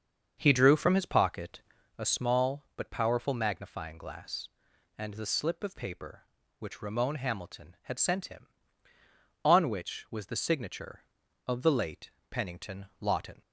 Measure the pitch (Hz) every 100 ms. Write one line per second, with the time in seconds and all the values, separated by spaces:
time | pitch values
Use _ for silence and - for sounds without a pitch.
0 | _ _ _ _ 147 127 131 151 - 185
1 | - 123 92 - 85 - _ _ _ -
2 | 110 - 123 123 127 143 _ - - -
3 | 113 120 - 123 110 95 101 - 82 80
4 | 80 80 - - - _ _ _ _ -
5 | 107 104 107 - 151 175 202 - 101 90
6 | 78 - _ _ _ _ 101 - 104 110
7 | 131 151 127 107 87 - 82 - - 123
8 | - 190 - - - _ _ _ _ _
9 | _ _ _ _ - 180 151 98 - -
10 | - 110 98 117 - 156 107 - - -
11 | _ _ _ _ - 123 160 135 85 -
12 | - _ _ 123 98 87 - 98 101 _
13 | 101 90 - - _